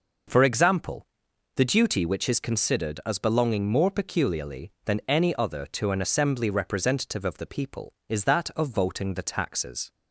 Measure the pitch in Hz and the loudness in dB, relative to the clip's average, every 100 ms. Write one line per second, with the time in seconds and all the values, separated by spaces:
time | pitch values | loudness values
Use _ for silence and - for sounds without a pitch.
0 | _ _ - 123 135 117 175 190 - 65 | _ _ 2 4 6 6 4 2 -4 -10
1 | _ _ _ _ _ - 131 214 233 - | _ _ _ _ _ 0 2 4 4 2
2 | 85 92 - 120 - 113 - 120 78 76 | 0 0 0 -2 -2 -2 0 -2 -2 -6
3 | - 104 110 117 120 107 101 120 190 196 | -6 -2 2 2 2 0 2 2 2 0
4 | - 180 123 82 73 67 69 _ - 104 | -2 0 0 0 -4 -10 -12 _ -4 -2
5 | - 151 175 139 110 71 71 - 104 98 | 0 2 2 0 -2 -4 -8 -4 -2 0
6 | 92 - 147 127 113 98 92 98 127 135 | -2 0 0 0 0 0 0 0 0 -2
7 | - 104 92 - - - 135 - 50 _ | -4 -4 -4 -4 -8 -6 -6 -8 -14 _
8 | _ 107 135 156 - - 147 107 92 - | _ -2 2 0 0 -4 -2 0 0 0
9 | 98 92 - - 90 - 67 60 - _ | -4 -4 -4 -4 -4 -6 -8 -10 -12 _
10 | _ | _